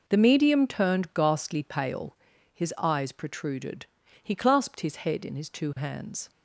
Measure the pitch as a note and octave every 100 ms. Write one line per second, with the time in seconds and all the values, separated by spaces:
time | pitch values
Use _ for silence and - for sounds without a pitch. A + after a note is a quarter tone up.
0 | _ G3+ A3+ C#4 D4 C#4+ C4+ - F#3+ F#3
1 | F3 - D#3 D#3 - D3+ - - C3 -
2 | - _ _ _ _ _ E3+ - E3 D3
3 | C3+ - D3+ - D3+ C3+ C#3 - - _
4 | _ _ - - B3+ C#4 - - D#3 -
5 | E3 D3+ - C3+ D3+ - D3+ C3+ C#3+ C3+
6 | C#3 - - _